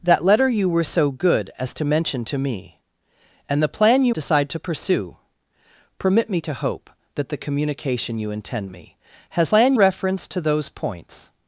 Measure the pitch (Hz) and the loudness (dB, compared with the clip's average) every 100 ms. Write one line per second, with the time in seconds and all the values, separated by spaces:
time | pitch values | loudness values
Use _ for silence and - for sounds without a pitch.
0 | 175 170 175 214 262 220 185 170 160 175 | 4 4 6 4 4 2 2 0 0 2
1 | 147 131 180 123 95 - 127 - 147 151 | 0 2 2 2 -2 -8 -8 -4 0 0
2 | 165 127 117 135 139 101 90 _ _ _ | 0 -4 -4 -4 -4 -6 -10 _ _ _
3 | _ _ _ _ - 143 151 - 214 262 | _ _ _ _ -4 0 0 2 4 4
4 | 254 220 - 147 143 156 - 156 - 156 | 2 0 0 0 0 -6 -6 -6 0 0
5 | 90 - _ _ _ _ _ _ _ _ | -2 -12 _ _ _ _ _ _ _ _
6 | 190 196 220 180 165 135 139 85 _ _ | 2 2 2 -4 -4 -4 -4 -4 _ _
7 | _ - 139 143 - 143 151 143 143 127 | _ -8 -6 -6 -4 -2 -2 -2 -4 -4
8 | - 113 107 107 - 117 98 90 - _ | -4 -4 -4 -6 -6 -6 -6 -12 -20 _
9 | _ - _ - 165 214 254 262 190 - | _ -20 _ -2 2 4 4 4 2 2
10 | 190 185 - 185 151 151 147 - 139 87 | -4 -4 -6 -4 -2 -2 -4 -6 -6 -6
11 | - - - _ | -14 -20 -20 _